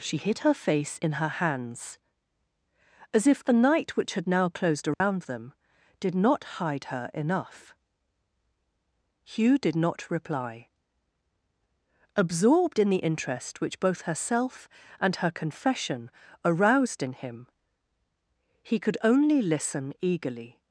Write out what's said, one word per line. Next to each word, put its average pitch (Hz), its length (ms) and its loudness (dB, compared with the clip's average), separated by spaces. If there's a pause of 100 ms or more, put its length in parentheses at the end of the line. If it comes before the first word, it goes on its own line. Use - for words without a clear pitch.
She - 160 -6
hid 202 220 -2
her 196 160 4
face 151 460 -2
in 151 180 -2
her 156 80 -2
hands, 131 720 -6 (1120)
as 220 140 4
if 285 160 4
the 240 160 4
night 285 380 2
which - 160 -4
had 185 160 -4
now 180 200 2
closed 170 400 0
around 185 360 -2
them 120 320 -10 (440)
did 185 140 -2
not 208 480 0
hide 147 320 -4
her 123 220 -6
enough. 151 580 -4 (1500)
Hugh 240 320 2
did 170 180 0
not 165 360 -2
reply. 123 580 -6 (1500)
Absorbed 208 640 4
in 202 120 4
the 190 140 2
interest 147 560 -4
which 156 180 -4
both 185 240 0
herself 240 680 -4 (320)
and 185 160 0
her 175 140 0
confession 156 800 -4 (340)
aroused 208 560 2
in 131 140 -4
him, 123 340 -14 (1120)
he 220 160 -2
could - 240 -2
only 277 380 4
listen 147 600 -2
eagerly. 123 600 -4 (100)